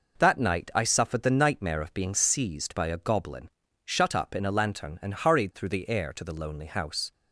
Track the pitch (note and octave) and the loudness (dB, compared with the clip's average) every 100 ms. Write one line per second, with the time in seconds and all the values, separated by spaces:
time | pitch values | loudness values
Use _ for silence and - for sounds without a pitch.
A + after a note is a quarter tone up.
0 | _ - F3 - A2 F2 - - A#2 - | _ 4 4 4 0 0 0 0 2 2
1 | A#2 A#2+ C3 C3 D3 C#3 F#2 D#2 D#2 - | 2 2 2 4 4 2 -2 -2 -2 -4
2 | F#2 G2+ - - A2+ D2 - - E2 E2+ | -2 2 2 2 -2 -4 -6 -2 -2 -2
3 | - G#2+ - B1+ C2+ _ _ _ - - | 0 0 0 -12 -14 _ _ _ -6 0
4 | F3+ F#2+ - - G2 G#2 G#2+ G2+ D2+ E2 | 2 2 -2 -2 0 2 0 -2 -10 -8
5 | G2 G#2+ D#3+ D#3+ G2 - F#2+ F#2+ F2+ A2+ | -8 0 4 4 2 -4 -4 -4 -2 -2
6 | D2+ - E2+ D#2+ D#2 D2+ D#2 G2+ D2+ - | -2 -6 -8 -6 -6 -6 -6 -6 -4 -6
7 | - _ _ | -8 _ _